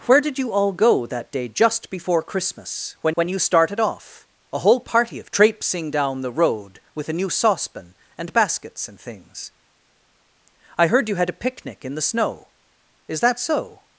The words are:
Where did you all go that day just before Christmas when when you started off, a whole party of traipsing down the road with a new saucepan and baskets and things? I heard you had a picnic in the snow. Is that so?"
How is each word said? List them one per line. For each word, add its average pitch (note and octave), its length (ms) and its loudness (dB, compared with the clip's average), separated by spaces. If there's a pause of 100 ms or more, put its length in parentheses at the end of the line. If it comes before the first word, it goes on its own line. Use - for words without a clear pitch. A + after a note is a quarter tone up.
Where C4 120 8
did C#4 200 -2
you B3+ 120 -4
all G3+ 200 2
go F#3 340 2
that B2 260 -8
day B2+ 160 -4
just - 440 0
before F3 320 -2
Christmas - 760 -6
when D#3+ 140 0
when E3+ 140 0
you F#3 120 -4
started E3+ 400 2
off, - 480 -4 (260)
a C3 60 -4
whole G#3 200 6
party A3+ 400 0
of - 120 -14
traipsing F#3 640 2
down C3+ 300 -2
the B2 100 -4
road A2+ 480 0 (120)
with D3+ 160 -6
a D#3+ 40 -4
new F3+ 180 -2
saucepan G#2 640 0 (240)
and E3+ 140 -8
baskets - 560 -2
and G2+ 100 -18
things? F#2+ 540 -14 (1200)
I E3+ 120 4
heard A3 200 2
you G3+ 60 -2
had F3 140 0
a F3 40 -6
picnic - 520 -8
in C3+ 100 -8
the D3+ 60 -8
snow. F3 480 -4 (580)
Is D#3 140 -6
that B3 180 2
so?" A#2 460 -4 (140)